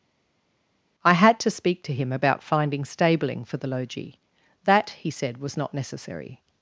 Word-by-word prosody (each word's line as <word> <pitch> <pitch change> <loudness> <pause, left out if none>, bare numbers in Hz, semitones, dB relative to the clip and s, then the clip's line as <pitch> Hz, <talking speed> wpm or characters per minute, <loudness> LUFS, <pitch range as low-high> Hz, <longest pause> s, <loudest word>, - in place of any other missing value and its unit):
I 175 +1 +8
had 220 +5 +7
to 225 - +1
speak 180 -2 -2
to 145 - -5
him 130 -1 -4
about 135 0 +1
finding 145 -2 -1
stabling 155 -3 0
for - - -7
the 140 - -8
logi. 130 -2 -7 0.5
That, 200 +2 +4
he 160 - -8
said, 130 -4 -6
was 140 +3 -9
not 145 -2 -5
necessary. 135 -4 -10
145 Hz, 165 wpm, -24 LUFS, 135-175 Hz, 0.5 s, I